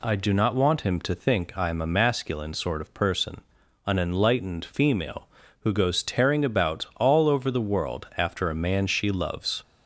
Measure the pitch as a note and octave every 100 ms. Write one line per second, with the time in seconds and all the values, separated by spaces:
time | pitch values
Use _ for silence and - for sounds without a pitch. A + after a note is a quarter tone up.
0 | A#2 G#2 G2+ G2 A2+ B2 C#3 D#3+ G2+ F2
1 | - F2 - A2 E2+ - F2 E2 D#2+ F2+
2 | A#2 A#2+ - D2+ D2+ - F2+ D#2 D2+ -
3 | G2+ F2+ - - _ _ _ _ - F#2+
4 | F2 F2+ G#2+ B2+ F#2+ E2+ - - D3 A2
5 | D#2 - - - - _ A2+ G2+ F2+ F2+
6 | - - C3 D3 C#3+ G#2 D#2+ D#2+ - -
7 | B2 D#3 D#3 C#3+ C3 B2 G#2 G2+ C#2+ A#1+
8 | - - F2 - F2 D#2+ E2+ F#2+ G2 -
9 | G#2 F#2+ D#2+ - - - - _